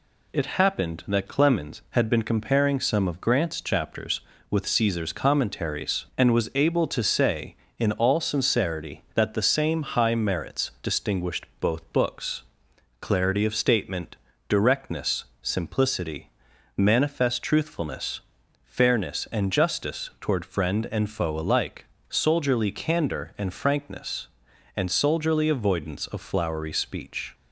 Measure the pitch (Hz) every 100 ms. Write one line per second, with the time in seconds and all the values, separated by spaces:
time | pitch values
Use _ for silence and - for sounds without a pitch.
0 | _ _ _ 151 - - 190 - 85 82
1 | - 101 - - 143 107 73 - _ 127
2 | 113 117 110 113 - 139 143 139 - 107
3 | 95 87 - 127 165 - - 90 78 -
4 | 80 - - - _ 104 - - 110 85
5 | 82 - 135 147 110 - 82 76 - -
6 | - - 123 117 110 139 156 170 160 -
7 | 107 - 131 78 82 - _ _ 110 -
8 | 120 151 - 143 123 120 90 80 76 71
9 | _ - 110 110 - - 151 160 143 -
10 | 113 113 107 87 - - - - - -
11 | - 95 87 - - _ 87 80 - 131
12 | 113 - - - - _ _ _ _ _
13 | - 95 92 98 107 - - 113 - 92
14 | 82 - _ _ _ 101 113 131 - 78
15 | - - - _ - - 82 - 131 -
16 | 82 73 - _ _ _ _ - 101 117
17 | 143 - 123 - - 156 151 - 78 67
18 | - - _ _ _ _ _ - 123 120
19 | 80 - - 110 98 143 170 - 76 -
20 | - _ - 92 - - 90 104 110 110
21 | 104 - 85 78 82 123 82 - - _
22 | _ - 151 165 143 120 107 - - 170
23 | 143 78 73 - 98 - 139 143 - -
24 | - - - _ _ _ _ - 95 -
25 | 147 160 156 156 156 139 104 87 78 76
26 | - 101 - 95 82 80 78 - - 82
27 | - - - - _